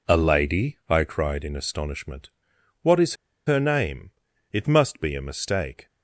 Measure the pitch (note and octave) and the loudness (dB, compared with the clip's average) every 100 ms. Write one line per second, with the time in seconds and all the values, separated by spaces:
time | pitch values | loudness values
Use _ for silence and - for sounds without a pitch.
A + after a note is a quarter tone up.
0 | - E2+ D#2+ D2 D2 F2 C3+ - _ D#2+ | 4 4 6 2 2 -2 -4 -6 _ 0
1 | D#2 - D2+ D2 D2 C#2+ - - D2+ C#2+ | 0 -2 -2 -4 -6 -8 -8 -6 -6 -8
2 | - C2+ - _ _ _ _ _ D#3+ F3 | -12 -14 -16 _ _ _ _ _ 2 4
3 | E3 - _ _ - C#3 C#3+ D3 E2+ C2+ | 2 -2 _ _ 0 0 2 0 -2 -6
4 | - _ _ _ _ G#2+ - D#3 C#3 - | -16 _ _ _ _ -4 4 4 4 -2
5 | D#2 C#2 C#2 - - G2 C#2+ - - _ | -4 -4 -8 -10 -4 -2 -4 -10 -20 _